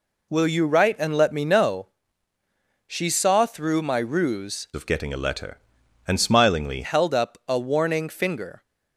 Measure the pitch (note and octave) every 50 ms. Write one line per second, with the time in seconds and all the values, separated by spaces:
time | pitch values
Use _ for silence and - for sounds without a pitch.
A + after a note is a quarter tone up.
0 | _ _ _ _ _ _ D#3 D#3 D#3+ E3 D#3+ E3+ D#3+ D3+ D3 D#3+ G3 A3+ G#3+ -
1 | D3+ D#3+ D3+ D3+ D#3 C#3+ C#3+ D3+ D3 D3+ F3+ A3 G3 A#2 F#2+ F#2 G2 _ _ _
2 | _ _ _ _ _ _ _ _ _ _ _ _ _ _ _ _ _ _ - -
3 | F3 E3+ D3 - - F#3+ F#3+ G#3 A#3 A3+ - - D3+ D#3+ D#3 D#3+ D#3+ C#3+ C3 A#2+
4 | A#2+ A2+ C#3 F3+ F3+ C#3 A2 G2 G2 G2+ - - - _ - D2 - - E2 D2+
5 | - C#2+ C#2 C2+ C2+ C2+ - - - G1+ - _ _ _ _ _ _ _ _ _
6 | _ - F#2 F#2 - - A2+ A#2 A#2+ G#2+ F2 D#2 D2 C#2 C2 C2 B1+ - - D3+
7 | F3 E3+ D3 A#2+ A#2 _ _ _ _ - B2+ B2+ B2 B2+ C#3+ D3+ D#3+ E3 D#3+ D#3+
8 | D#3+ D#3 - - F3+ F#3 E3+ A#2+ G2 E2+ E2+ - _ _ _ _ _ _ _